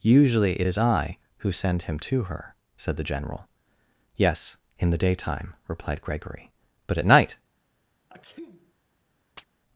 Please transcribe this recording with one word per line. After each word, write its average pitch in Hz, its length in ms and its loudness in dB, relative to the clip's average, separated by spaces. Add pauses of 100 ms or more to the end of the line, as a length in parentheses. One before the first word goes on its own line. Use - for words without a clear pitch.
"Usually 113 580 4
it 92 80 2
is 92 140 0
I 101 400 0 (200)
who 98 120 -2
send 90 320 0
him 78 180 -4
to 127 240 -2
her," - 300 -10 (220)
said 78 200 -4
the 78 120 -6
general. 71 400 -8 (640)
"Yes, - 420 0 (220)
in 87 120 2
the 82 80 0
daytime," - 580 -2 (100)
replied 76 360 -8
Gregory, - 500 -10 (340)
"but 82 120 -2
at - 80 0
night?" 135 320 4 (2250)